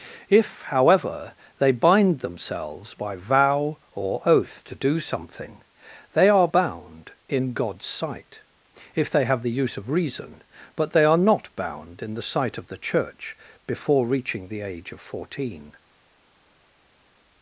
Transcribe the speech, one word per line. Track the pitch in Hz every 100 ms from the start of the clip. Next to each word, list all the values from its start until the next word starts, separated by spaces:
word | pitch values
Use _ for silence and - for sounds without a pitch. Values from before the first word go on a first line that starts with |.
| - - -
If, | 208 214 -
however, | - 135 135 180 92 80 78 - - _
they | 135
bind | 123 165 202 196 139
themselves | 92 87 - 92 76 78 107
by | - 104
vow | 95 98 135 139 143 147 156 _
or | - 98 110
oath | 175 151 90 -
to | -
do | - 135 160
something, | - 104 80 - - 110 _ _ - - -
they | 160 196
are | 202
bound | 170 175 165 82 - 80 - - _
in | 135 131
God's | 120 113 95
sight, | - - 156 113 - - _ _ _ - -
if | - 151
they | 151
have | 123 127
the | 120
use | 120 131 -
of | 101
reason, | 165 156 - 123 120 _ - - -
but | 156
they | 165
are | 151 165
not | 196 196 - -
bound | - 82 82 90
in | 110
the | 110
sight | - 151 123 -
of | -
the | -
Church | - 165 113 - - - - - -
before | 117 - 139 120
reaching | 135 120 107 92
the | 107
age | 101 85 -
of | 90
fourteen. | - 95 - - 127 80 73 - _ _ _ _ _ _ _ _ _ _ _ _ _ _ _ _